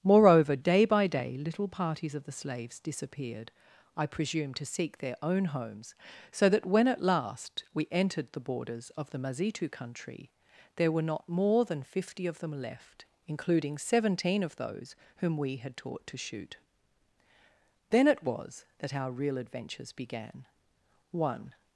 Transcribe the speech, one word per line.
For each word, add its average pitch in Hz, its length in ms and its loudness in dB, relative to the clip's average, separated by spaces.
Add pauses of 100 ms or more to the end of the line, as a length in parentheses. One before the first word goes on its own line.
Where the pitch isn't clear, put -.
Moreover, 180 520 10
day 180 300 6
by 208 200 4
day 127 320 -2
little 165 300 -4
parties 160 480 -4
of 143 80 -6
the - 80 -12
slaves 123 480 -10
disappeared, 120 720 -8 (440)
I 151 120 0
presume 151 480 -2
to 147 100 -8
seek - 320 -4
their 127 240 -6
own 185 240 0
homes, 117 480 -6 (380)
so - 180 4
that 196 160 4
when 214 220 6
at - 160 0
last 165 720 -2
we 151 180 0
entered 175 400 0
the - 80 -8
borders 123 520 -6
of - 200 -8
the 139 80 -6
Mazitu 135 500 -2
country - 640 -12 (460)
there 165 140 4
were 160 100 2
not 160 260 -4
more 208 380 2
than 151 180 -6
fifty - 420 -6
of 170 140 -4
them 160 140 -6
left, - 520 -10 (220)
including 151 500 0
seventeen 202 640 0
of 170 140 -4
those 120 400 -10 (220)
whom 165 200 -2
we 135 200 -4
had 127 180 -12
taught - 320 -12
to - 100 -12
shoot. - 400 -12 (1300)
Then 254 180 6
it - 160 4
was 117 420 -6 (140)
that 139 140 -6
our 135 180 -4
real 135 260 -2
adventures 120 540 -10
began. 123 560 -12 (640)
One 147 420 -4 (220)